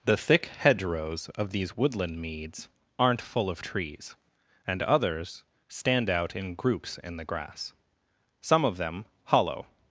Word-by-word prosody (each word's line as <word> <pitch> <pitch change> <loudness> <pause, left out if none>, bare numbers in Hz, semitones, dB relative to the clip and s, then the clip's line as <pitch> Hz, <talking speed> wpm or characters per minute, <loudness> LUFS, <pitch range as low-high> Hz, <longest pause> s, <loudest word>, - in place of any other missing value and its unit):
The - - +5
thick - - +5
hedgerows 80 -3 +1
of 105 -2 -3
these 95 -3 -3
woodland 100 - 0
meads 80 -1 -9 0.3
aren't 125 -2 +4
full 110 -6 -2
of 85 - -10
trees, 80 -7 -6 0.5
and - - -2
others 80 +3 +1 0.2
stand 125 -4 +1
out 85 -2 0
in 95 -2 -6
groups 125 +5 -2
in 85 -1 -9
the 80 - -9
grass, - - -7 0.7
some 160 -2 +5
of 110 -9 +1
them 90 +4 -5 0.2
hollow. - - +3
90 Hz, 145 wpm, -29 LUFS, 80-110 Hz, 0.7 s, The